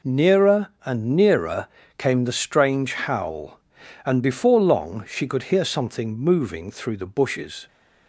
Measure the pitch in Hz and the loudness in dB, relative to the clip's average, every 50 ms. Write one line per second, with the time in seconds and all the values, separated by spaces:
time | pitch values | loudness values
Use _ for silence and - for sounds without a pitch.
0 | _ 131 131 135 156 185 196 196 196 202 202 208 202 - _ _ - 135 127 113 | _ -2 0 2 4 4 6 6 6 4 4 2 0 -6 _ _ -8 -6 -4 -4
1 | 107 120 135 175 208 208 175 110 82 80 85 98 - _ _ - _ _ _ - | -2 0 2 4 4 4 4 2 0 -2 -4 -6 -6 _ _ -20 _ _ _ -4
2 | - 135 127 127 123 120 123 - - - - 156 139 135 135 135 135 127 - - | 0 0 2 2 0 -2 -4 -6 -8 0 2 2 2 2 2 -2 -4 -6 -6 -8
3 | - - 131 104 90 82 80 76 73 73 - _ _ _ _ _ - - - - | -6 -4 -4 -4 -4 -6 -8 -10 -12 -14 -18 _ _ _ _ _ -20 -20 -20 -10
4 | - 139 131 127 120 139 127 - - 247 247 226 202 175 143 90 76 82 92 110 | -4 -2 0 0 0 0 -2 2 4 4 6 6 6 4 2 2 0 -8 -12 -12
5 | 95 - - - 143 127 - 127 - - 180 190 165 - - 151 123 117 - - | -12 -10 -8 -6 -6 -4 -4 -6 -2 0 0 0 0 0 -2 -4 -4 -4 -4 -6
6 | 113 113 110 113 135 170 180 175 135 101 87 82 85 101 - - - 127 110 95 | -6 -6 -6 -2 2 2 2 2 0 -4 -6 -10 -12 -12 -14 -8 -8 -8 -6 -6
7 | 95 90 - 139 135 - - - 76 78 - - - _ _ _ _ _ _ _ | -8 -6 0 0 0 0 -2 -10 -10 -12 -14 -18 -18 _ _ _ _ _ _ _
8 | _ | _